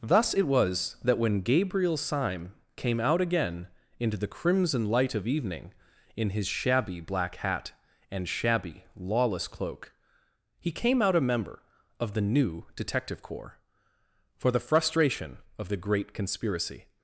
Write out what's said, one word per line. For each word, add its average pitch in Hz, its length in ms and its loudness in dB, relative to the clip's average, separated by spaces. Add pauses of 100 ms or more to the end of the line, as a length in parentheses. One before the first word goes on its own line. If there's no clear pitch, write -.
Thus 180 320 4
it 190 120 4
was 113 600 2
that 123 140 4
when 107 240 2
Gabriel 175 560 2
Syme 98 560 -4 (220)
came 120 240 0
out 143 200 2
again 120 480 -2 (300)
into 110 180 0
the 98 120 -2
crimson 170 580 2
light 120 280 2
of 101 140 -2
evening, 110 460 -4 (420)
in 110 140 0
his 101 180 -2
shabby 113 520 0
black 87 360 -4
hat - 360 -4 (380)
and 92 180 -4
shabby, 107 560 -2 (120)
lawless 98 500 0
cloak, - 480 -8 (640)
he 170 140 -4
came 247 280 0
out 190 160 4
a 165 40 6
member 120 420 0 (380)
of 104 140 -4
the 107 80 0
New 101 440 2 (100)
Detective - 460 -6
Corps 57 380 -12 (760)
for - 140 2
the 120 100 2
frustration 143 800 0 (200)
of 95 100 -6
the 101 80 0
great 101 380 -2
conspiracy. 92 720 -4 (160)